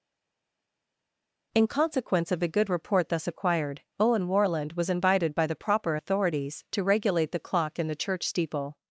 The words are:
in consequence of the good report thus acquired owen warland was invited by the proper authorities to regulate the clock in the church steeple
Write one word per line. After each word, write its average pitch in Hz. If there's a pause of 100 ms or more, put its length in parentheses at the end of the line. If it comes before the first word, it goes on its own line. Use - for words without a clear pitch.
(1500)
in 220
consequence 262
of 170
the 175
good 208
report 185
thus 165
acquired 160 (180)
owen 214
warland 170
was 170
invited 180
by 160
the 156
proper 185
authorities 156
to 190
regulate 190
the 170
clock 160
in 156
the 156
church -
steeple 151 (180)